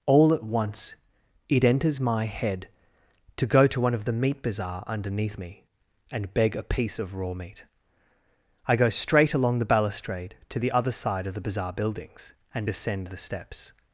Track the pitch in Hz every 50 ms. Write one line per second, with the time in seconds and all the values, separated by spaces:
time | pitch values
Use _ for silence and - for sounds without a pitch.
0 | _ - 135 147 156 156 160 - - 110 110 117 107 104 104 - - - - _
1 | _ _ _ _ _ _ _ _ _ - 139 127 123 120 123 135 160 160 147 135
2 | 131 120 113 110 110 110 - - - 107 95 92 95 - _ _ _ _ _ _
3 | _ _ _ _ _ - _ - 135 110 - 131 135 135 - 131 120 123 120 110
4 | 104 120 113 117 127 139 139 - - 123 98 98 95 90 90 92 - - 113 104
5 | 95 101 98 104 107 107 - - 90 87 95 - _ _ _ _ _ _ _ _
6 | _ _ - 113 101 92 - 123 113 110 95 - - _ - - 120 107 - -
7 | 104 90 98 95 95 92 90 90 87 85 - - - _ _ _ _ _ _ _
8 | _ _ _ _ _ _ _ _ _ _ _ _ _ - 120 117 123 113 - -
9 | - - 160 151 156 151 - 139 123 120 123 120 113 104 117 110 107 104 - -
10 | - - 98 90 90 95 - _ - _ - 123 117 123 - 123 120 139 120 -
11 | - 117 98 95 95 98 92 101 92 107 95 101 92 90 92 98 104 110 107 -
12 | - - - - - - _ _ _ _ - 120 104 107 98 - - 120 101 98
13 | 92 90 92 - - - - 87 87 _ - - - - _ _ _ _